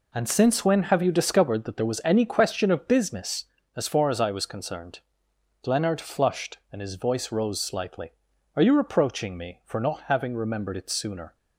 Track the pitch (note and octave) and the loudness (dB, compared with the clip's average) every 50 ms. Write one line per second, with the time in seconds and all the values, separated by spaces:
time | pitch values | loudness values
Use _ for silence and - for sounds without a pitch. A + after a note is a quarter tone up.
0 | _ _ _ A#2 A#2+ - - - G#3+ A#3 A3+ - - F#3+ G3 G3+ F3 - G3 E3+ | _ _ _ -6 -4 0 4 6 6 6 4 4 2 4 4 4 4 2 2 2
1 | F3+ F3+ D#3+ E3+ D#3 - - G3 F3 B2+ A2+ A2 - - - - A2 A2+ A2+ - | 2 2 2 2 0 4 4 4 4 4 2 -2 -2 -6 -4 -2 -2 -2 -2 -2
2 | - D#3+ F3+ A3+ A#3+ A3 - - A3+ - - - A3 F#3+ F3+ D3+ - - A#3+ C4 | 0 4 4 4 4 2 4 2 2 2 2 0 2 2 2 0 2 2 2 2
3 | G#3+ - A#2+ F#2 F2+ - - - - _ _ _ _ _ _ B2 A#2 - - D3+ | 2 -2 -6 -8 -8 -8 -8 -8 -10 _ _ _ _ _ _ -8 -8 0 0 2
4 | D3+ C#3+ B2+ A2 A#2 G#2+ G2 G2 - - - G2+ - - G2 E2+ E2+ F2 - - | 2 2 2 0 0 0 0 -4 -6 -6 -8 -12 -10 -10 -10 -10 -10 -14 -18 -20
5 | _ _ _ _ _ _ _ _ _ _ _ _ - B2 B2+ C#3+ D#3+ E3 E3 - | _ _ _ _ _ _ _ _ _ _ _ _ -4 -2 0 0 0 0 -2 -4
6 | - - - - C#3 B2 - - - - - _ _ _ - G2+ G2+ G2 F#2+ F2+ | -8 -10 -2 0 0 0 0 -2 -12 -12 -14 _ _ _ -10 -10 -8 -8 -8 -4
7 | - B2 B2+ B2 - - A2+ A2 A2 G#2+ G2+ - - - - G2 F#2 F#2+ - - | -2 -2 0 -2 -4 -4 -2 -2 -2 -2 -2 -4 -6 -6 -6 -6 -8 -8 -10 -12
8 | F2 - _ _ _ _ _ _ _ _ _ C#3 E3 A#3 C#4+ D4 C4+ - - F3+ | -14 -14 _ _ _ _ _ _ _ _ _ 4 4 6 6 4 2 2 2 2
9 | D3 B2+ - - - G2+ F#2 F2 E2+ F2 F2 _ _ _ - A2 A#2 C#3+ D3+ - | 2 2 0 -4 -8 -6 -8 -8 -10 -12 -14 _ _ _ -4 -2 -2 -2 -2 -4
10 | - - C#3 B2+ C3+ B2 B2 A2+ A2+ A2 A2+ G#2+ G2+ F#2+ F#2+ F#2 - - - - | -2 -2 -2 -2 -2 -4 -4 -4 -4 -2 -4 -4 -4 -6 -6 -8 -8 -6 -8 -6
11 | - A2 G2 F2+ E2 - _ _ _ _ _ | -6 -6 -8 -8 -12 -14 _ _ _ _ _